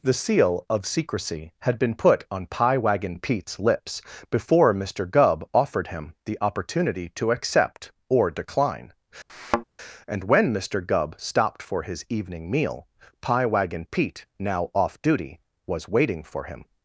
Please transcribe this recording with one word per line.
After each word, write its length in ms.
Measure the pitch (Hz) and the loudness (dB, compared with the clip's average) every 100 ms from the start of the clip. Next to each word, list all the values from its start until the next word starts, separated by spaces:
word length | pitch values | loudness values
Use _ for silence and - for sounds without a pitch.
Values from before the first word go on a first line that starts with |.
The 140 | 131 127 | 0 0
seal 480 | - 214 95 87 _ | 0 4 4 2 _
of 200 | 110 - | -2 0
secrecy 640 | - 156 104 - 80 80 _ | -4 -2 -6 -6 -8 -10 _
had 180 | 131 117 | -2 0
been 160 | 120 | 0
put 320 | 110 185 113 - | 4 4 4 0
on 160 | 95 87 | -10 -8
Pie 320 | - 120 135 | 0 2 2
Wagon 400 | 110 101 92 87 | 2 0 -2 -6
Pete's 400 | - 110 - - | -2 -4 -4 -2
lips 420 | 107 98 - - - - - | 0 0 -2 -14 -14 -20 -4
before 420 | 113 - 165 139 | -4 4 6 6
Mister 320 | 98 98 - | 4 -2 -4
Gubb 420 | 90 143 123 80 87 | 2 6 6 4 2
offered 340 | 117 139 101 90 | 0 2 -2 -4
him 280 | 82 78 - | -8 -10 -12
the 140 | - 107 | -10 -4
opportunity 720 | 104 - 92 165 165 92 87 | -2 -4 -4 -2 -2 -2 -8
to 220 | - 113 | -4 -2
accept 600 | 123 - 165 85 - - _ _ | 0 2 2 2 -4 -20 _ _
or 240 | 127 92 | 2 2
decline; 600 | 80 80 - 139 69 62 _ _ - - - - - - - - - - | 0 -6 -2 -2 -4 -14 _ _ -20 -20 -20 -2 -2 -2 -20 -20 -18 -6
and 160 | 104 | -6
when 300 | 98 156 190 | 4 4 4
Mister 260 | 104 - 101 | 0 -2 -6
Gubb 400 | 90 95 76 - | 0 0 0 -6
stopped 420 | - - 110 - | -2 0 0 -2
for 200 | - 92 | -6 -6
his 240 | 80 85 - | -4 -10 -6
evening 420 | 110 92 85 82 | -6 -6 -10 -4
meal, 380 | 135 107 64 - _ - _ | -2 -2 -6 -14 _ -20 _
Pie 240 | - 123 | -2 0
Wagon 400 | 123 104 95 85 87 | 2 0 0 -4 -6
Pete 340 | - 107 - _ _ | -4 -4 -6 _ _
now 320 | 98 92 87 | -4 -2 -2
off 240 | 98 87 - | 0 0 0
duty 380 | 147 151 71 - _ _ - | 0 0 -4 -14 _ _ -6
was 240 | 85 - | -6 -2
waiting 340 | 107 143 82 | 0 0 -2
for 200 | 78 71 | -8 -10
him. 200 | 67 60 - _ | -10 -14 -16 _